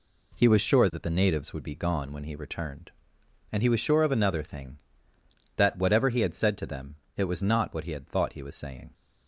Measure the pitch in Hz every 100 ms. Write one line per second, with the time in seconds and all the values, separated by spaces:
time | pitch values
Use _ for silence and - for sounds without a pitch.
0 | _ _ _ - 120 107 - 135 101 82
1 | 82 85 98 78 - 80 69 73 87 80
2 | 69 73 73 73 73 - 78 69 - _
3 | _ _ _ _ _ 104 120 113 - 151
4 | 156 123 101 82 73 73 67 69 _ _
5 | _ _ _ _ _ - 101 90 92 107
6 | 131 120 95 - 107 101 73 69 69 76
7 | _ - 95 90 98 113 101 80 78 76
8 | 67 92 82 76 69 - 69 64 62 _
9 | _ _